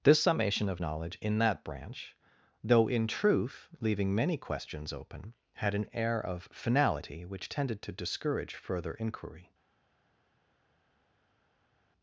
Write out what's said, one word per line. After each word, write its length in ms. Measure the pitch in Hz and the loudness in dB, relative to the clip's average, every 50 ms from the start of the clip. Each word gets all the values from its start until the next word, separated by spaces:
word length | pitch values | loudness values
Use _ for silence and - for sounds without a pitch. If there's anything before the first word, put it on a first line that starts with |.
| _ | _
This 200 | 135 156 - - | 8 8 8 6
summation 440 | 175 165 151 107 104 104 - 104 | 2 2 4 2 0 2 0 0
of 140 | 98 92 85 | 0 0 -2
knowledge 400 | 87 76 78 78 82 87 - - | -2 -2 -2 -2 -4 -6 -6 -4
in 200 | - 107 107 107 | -2 0 2 4
that 240 | 113 110 95 78 _ | 4 2 2 0 _
branch, 520 | - 71 67 69 101 123 - - - - _ _ _ _ _ _ _ _ _ - | -10 -8 -8 -10 -12 -12 -12 -14 -16 -20 _ _ _ _ _ _ _ _ _ 2
though 240 | 110 120 117 113 | 6 6 6 6
in 200 | 107 120 117 113 | 6 2 2 0
truth 600 | 110 - - - 208 175 101 101 131 - - - _ - - | 0 -2 2 4 4 4 4 2 -2 -6 -14 -20 _ -10 -2
leaving 320 | 110 110 107 98 98 95 98 | 0 0 2 2 2 2 2
many 240 | 107 127 175 170 | 2 2 2 0
questions 560 | 135 - - 76 - - - - 76 76 - - | -4 -4 -6 -6 -6 -6 -8 -8 -8 -6 -6 -8
open, 400 | 69 - _ - 76 76 110 120 _ _ _ _ | -8 -10 _ -12 -12 -12 -12 -16 _ _ _ _
had 200 | - 107 104 101 | -2 -2 0 0
an 140 | 101 107 - | 0 -2 -2
air 300 | - 113 113 113 117 110 | -4 -2 -2 0 -2 -2
of 280 | - 90 90 90 - - - | -2 -4 -6 -6 -8 -14 -18
finality 720 | - - 117 120 139 143 110 78 71 - - 71 82 90 | -6 -2 2 2 4 4 2 2 -2 -4 -8 -10 -10 -8
which 240 | 92 98 95 - - | -8 -8 -8 -8 -6
tended 320 | - 147 143 127 113 - | -4 -4 -2 -2 -4 -6
to 100 | - - | -6 -10
discourage 600 | 92 - 90 - - - - 151 135 90 76 - - | -8 -6 -6 -6 -6 -4 -4 -2 -2 -2 -4 -6 -10
further 400 | - - - 95 87 82 85 - | -14 -6 -4 -4 -2 -2 -4 -6
inquiry. 560 | - 110 110 - - - 78 80 85 90 _ _ _ _ _ _ _ _ _ _ _ _ _ _ _ _ _ _ _ _ _ _ _ _ _ _ _ _ _ _ _ _ _ _ _ _ _ _ _ _ _ _ _ _ _ _ _ _ _ _ _ | -4 -4 -4 -4 -6 -12 -12 -12 -14 -20 _ _ _ _ _ _ _ _ _ _ _ _ _ _ _ _ _ _ _ _ _ _ _ _ _ _ _ _ _ _ _ _ _ _ _ _ _ _ _ _ _ _ _ _ _ _ _ _ _ _ _